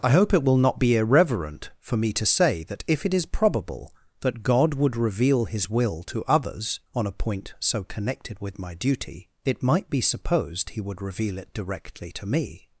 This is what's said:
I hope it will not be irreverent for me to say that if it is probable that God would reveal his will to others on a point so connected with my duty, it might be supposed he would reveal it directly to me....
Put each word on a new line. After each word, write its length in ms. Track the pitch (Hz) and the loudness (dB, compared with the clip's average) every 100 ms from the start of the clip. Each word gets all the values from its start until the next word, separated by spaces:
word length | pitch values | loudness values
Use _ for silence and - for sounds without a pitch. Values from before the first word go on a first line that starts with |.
I 60 | 123 | 6
hope 240 | 147 202 | 4 6
it 100 | 180 | 4
will 140 | 135 131 | 4 4
not 220 | 127 - | 4 4
be 160 | 123 | 4
irreverent 720 | 113 110 143 175 107 76 76 - - | 4 6 6 4 0 -4 -10 -16 -18
for 160 | - | -4
me 160 | 113 110 | -2 0
to 120 | 104 | 0
say 380 | - - 170 85 | -2 2 2 2
that 200 | 82 - - | -6 -8 -2
if 180 | 156 | -2
it 80 | 190 | 0
is 140 | 180 160 | -2 -2
probable 680 | - 214 127 85 65 - - _ _ | 2 2 2 -4 -10 -12 -18 _ _
that 200 | 131 120 | -4 0
God 320 | 107 123 156 | 2 4 2
would 220 | 139 143 | 2 0
reveal 500 | 117 117 98 131 131 | 2 -2 2 2 2
his 240 | 101 104 101 | 0 -2 -2
will 320 | 113 117 82 | 0 0 -2
to 200 | - 117 | -6 -6
others 560 | - 147 - - 113 - _ | 2 0 0 -8 -8 -10 _
on 100 | 120 | -4
a 60 | 104 | -4
point 420 | - 113 98 - - | -2 -2 -2 -8 -6
so 240 | - 110 | -4 -4
connected 560 | 95 - 104 - - 101 | -4 -4 -4 -6 -10 -8
with 180 | 101 95 | -8 -8
my 160 | 90 | -10
duty, 560 | 87 131 135 - 71 - _ | -4 -2 -2 -4 -12 -18 _
it 160 | - 123 | -4 0
might 300 | 127 165 - | 2 0 0
be 100 | 139 | -2
supposed 720 | - - - 170 78 85 - | -2 -2 0 0 0 -6 -8
he 100 | 110 | -6
would 220 | 98 95 | -6 -6
reveal 340 | 98 92 107 95 | -6 -4 -4 -4
it 160 | - | -8
directly 580 | - 92 95 - - 87 | -8 -6 -8 -10 -14 -12
to 120 | - | -8
me.... 440 | 101 147 127 - _ _ | -2 -2 -2 -10 _ _